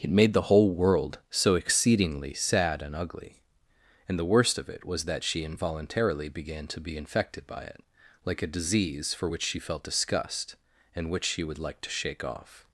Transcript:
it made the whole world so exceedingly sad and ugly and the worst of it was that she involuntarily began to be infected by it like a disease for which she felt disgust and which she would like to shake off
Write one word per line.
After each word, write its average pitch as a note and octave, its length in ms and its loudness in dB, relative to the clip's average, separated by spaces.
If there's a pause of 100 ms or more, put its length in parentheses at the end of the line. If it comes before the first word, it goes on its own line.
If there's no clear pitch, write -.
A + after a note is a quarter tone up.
it D#2+ 80 -4
made G#2 240 8
the F#2 100 4
whole G2+ 280 8
world E2+ 480 2 (100)
so - 240 4
exceedingly E2 800 2
sad E2 480 0
and D2 140 -8
ugly - 480 -10 (640)
and F#2 80 0
the E2+ 80 0
worst A2+ 320 4
of - 100 -8
it - 160 -14
was E2 220 -6
that E2 180 -4
she E2 200 -4
involuntarily D#2+ 840 -4
began D2+ 420 -10
to - 120 -10
be D#2 160 -8
infected - 500 -4
by - 180 -12
it - 200 -16 (400)
like F2+ 180 -2
a F#2 40 -2
disease D#2+ 680 0
for - 160 -4
which E2 180 -4
she - 140 -4
felt D#2+ 280 -6
disgust - 760 -4 (380)
and E2 140 -4
which F2+ 160 -2
she - 200 -2
would D2+ 140 -8
like D#2 220 -8
to - 80 -12
shake - 360 -6
off - 380 -10 (100)